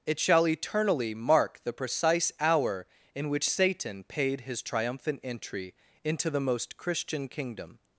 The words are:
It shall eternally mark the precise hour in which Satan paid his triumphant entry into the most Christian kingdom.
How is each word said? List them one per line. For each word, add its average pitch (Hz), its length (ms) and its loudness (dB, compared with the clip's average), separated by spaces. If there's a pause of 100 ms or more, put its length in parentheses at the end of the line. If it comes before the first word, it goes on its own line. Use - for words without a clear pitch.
It 156 140 0
shall 170 280 6
eternally 160 640 0
mark 120 500 4
the 120 100 -2
precise 165 680 0
hour 131 460 2 (280)
in 147 140 -4
which 143 200 -2
Satan 185 560 0
paid 135 380 -2
his 123 200 -6
triumphant 131 600 -2
entry 104 520 -8 (300)
into 156 260 -2
the 143 100 0
most 127 360 -2
Christian 151 520 -4
kingdom. 110 520 -10 (180)